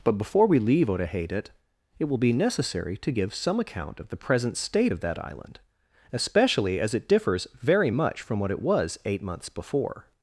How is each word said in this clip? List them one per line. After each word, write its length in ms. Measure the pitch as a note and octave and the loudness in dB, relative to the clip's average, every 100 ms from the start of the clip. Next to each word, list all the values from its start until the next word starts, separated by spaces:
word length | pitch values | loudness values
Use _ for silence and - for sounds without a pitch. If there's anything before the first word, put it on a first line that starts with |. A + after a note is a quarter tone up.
But 140 | - G#2 | 0 0
before 300 | G#2 F#3+ A3 | 0 4 6
we 120 | C#3+ | 6
leave 300 | G#2+ D#3 B2+ | 4 4 2
Otaheite, 600 | F#2 F2 G2 E2+ G2 - _ _ _ _ _ | 0 -2 -4 -4 -6 -8 _ _ _ _ _
it 60 | |
will 120 | D#3 B2+ | -2 2
be 160 | B2 | 2
necessary 640 | A#2 A3+ - B2+ F2+ E2+ F#2+ | 4 0 0 -4 -4 -6 -4
to 140 | - | -2
give 240 | A2+ F#2 | 0 -2
some 240 | - - A3 | -2 -2 -2
account 400 | A3 F#2 D2 - | -4 -6 -8 -10
of 100 | - | -12
the 80 | - | -12
present 400 | - B2+ A#2+ F#2 | 0 2 2 -4
state 360 | - G3+ A#3+ | -2 0 2
of 100 | - | 0
that 180 | E2+ E2 | -4 -6
island; 400 | - C2 - - _ _ _ _ _ | -8 -12 -16 -20 _ _ _ _ _
especially 680 | - - G3+ B3+ - G2 F#2+ | -6 2 4 4 2 0 0
as 160 | G#2+ | 0
it 140 | A2+ - | -2 2
differs 380 | G#3+ - F2+ - - | 2 4 -2 -4 -4
very 300 | A#2 G3 D#3 | 2 2 2
much 300 | B2 D3 - | 0 -2 -4
from 180 | - G#2 | -6 -2
what 120 | G2 | -2
it 120 | G2 | -2
was 360 | C3+ G3 E2 - | 0 0 -2 -4
eight 180 | - G2+ | -4 -4
months 260 | F#2+ F2 - | -4 -8 -10
before. 600 | - - C#3+ A#2+ - _ _ | -12 -4 -2 -2 -8 _ _